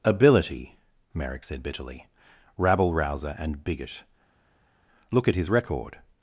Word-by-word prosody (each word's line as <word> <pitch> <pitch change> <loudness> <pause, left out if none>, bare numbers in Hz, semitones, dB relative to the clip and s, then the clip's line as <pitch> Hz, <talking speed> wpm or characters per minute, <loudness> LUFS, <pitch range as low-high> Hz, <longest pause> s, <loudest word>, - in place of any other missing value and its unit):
"Ability," 110 - +4 0.3
Merrick 65 -1 -7
said 65 - -7
bitterly. 65 +1 -10 0.5
"Rabble 95 -1 +3
rouser 75 -1 -3
and 75 -2 -7
bigot! 75 -6 -7 1.1
Look 125 +1 +2
at - - +4
his 90 0 -2
record. 120 +2 -1
80 Hz, 115 wpm, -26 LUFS, 70-95 Hz, 1.1 s, Ability